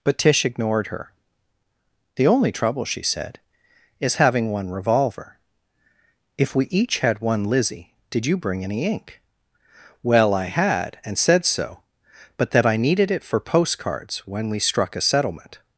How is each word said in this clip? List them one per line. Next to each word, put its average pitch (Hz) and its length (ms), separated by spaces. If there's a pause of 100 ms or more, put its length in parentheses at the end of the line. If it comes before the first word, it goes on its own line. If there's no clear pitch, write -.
But 139 140
Tish - 280
ignored 110 420
her. - 240 (1040)
"The 131 120
only 214 240
trouble," 131 340
she - 180
said, - 360 (600)
"is 131 160
having 120 360
one 101 180
revolver. 110 680 (1000)
If - 180
we 135 120
each 196 320
had 110 200
one 113 240
Lizzie, 110 500 (160)
did 113 160
you 160 100
bring 95 300
any 104 220
ink?" - 360 (800)
Well, 113 320
I 95 120
had, 98 580
and 104 160
said 175 260
so, - 380 (540)
but 131 140
that 117 140
I 110 120
needed 185 340
it 185 140
for 110 160
postcards - 760
when 104 300
we 107 100
struck - 360
a 92 60
settlement. 131 580 (180)